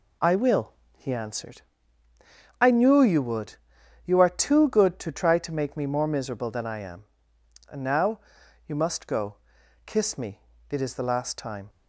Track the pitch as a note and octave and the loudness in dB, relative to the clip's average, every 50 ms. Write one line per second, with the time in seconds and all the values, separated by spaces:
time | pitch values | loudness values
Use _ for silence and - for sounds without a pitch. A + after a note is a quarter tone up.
0 | _ _ _ _ E3+ E3+ F3+ G3 A#3+ B3+ G#3+ C#3 G#2+ - _ _ _ _ _ _ | _ _ _ _ 2 2 2 4 4 2 2 2 0 -4 _ _ _ _ _ _
1 | - C3+ B2+ A#2+ A2 G#2+ - - - - - - _ _ _ _ _ _ _ _ | -6 -6 -4 -4 -6 -8 -10 -12 -12 -14 -20 -20 _ _ _ _ _ _ _ _
2 | _ _ _ _ _ _ - - - _ _ _ A#3+ B3+ A#3+ A#3 A#3+ C4 C#4 C#4+ | _ _ _ _ _ _ -20 -20 -20 _ _ _ 4 4 6 6 6 6 6 6
3 | C4+ G#3+ E3+ D3+ C3 A#2+ A#2 A2 G#2+ - - _ _ _ _ _ _ _ _ - | 6 4 4 2 0 0 -4 -4 -6 -8 -14 _ _ _ _ _ _ _ _ -16
4 | _ - F3+ F3+ F3+ F3 F3 - - - C#4+ D4+ D#4 C4+ - G#3+ G3 F3+ F3+ - | _ 0 4 6 6 4 4 -4 0 2 4 4 4 4 4 4 4 4 2 -4
5 | - E3+ C#3 - - E3 E3 E3+ E3+ - D#3+ D#3 D3 C#3+ - D#3 D3 C#3 C#3+ D3 | -10 -10 -6 -2 2 2 2 2 0 -4 -4 -4 -4 -4 -4 -6 -6 -4 -2 -2
6 | D3+ D#3 D3+ C#3 B2+ C3 B2 G#2+ B2+ A#2 G#2+ A#2+ A2+ A2+ A2 G#2+ G2+ F#2 F2 F#2+ | -2 -2 -2 -4 -4 -6 -8 -6 -6 -6 -6 -6 -6 -6 -8 -8 -10 -12 -12 -16
7 | G#2 _ _ _ _ _ _ _ _ _ _ - - _ - C#3+ C3 C3 C#3 D3+ | -18 _ _ _ _ _ _ _ _ _ _ -20 -20 _ -14 -8 -4 -2 0 0
8 | F3 G#3+ A3+ _ _ _ _ _ _ _ _ _ _ - D3+ D3 D#3 F3 - - | 0 0 -2 _ _ _ _ _ _ _ _ _ _ -8 -4 -4 -4 -4 -4 -10
9 | - - C#3 A2+ G#2 G#2 G#2 _ _ _ _ _ _ _ _ _ _ - - G#3+ | -8 -6 -4 -4 -4 -6 -10 _ _ _ _ _ _ _ _ _ _ -4 -4 -4
10 | G#3 - - - B2 G2+ G2+ _ _ _ _ _ _ _ D3 C#3 C3+ B2 - - | -4 -2 -6 -8 -10 -10 -12 _ _ _ _ _ _ _ -6 -4 -4 -6 -6 -6
11 | B2 B2 B2 B2 B2 - - - - A#2+ G#2+ G2+ G2 A2 _ _ _ | -4 -2 -2 -4 -4 -8 -12 -10 -10 -12 -12 -12 -14 -18 _ _ _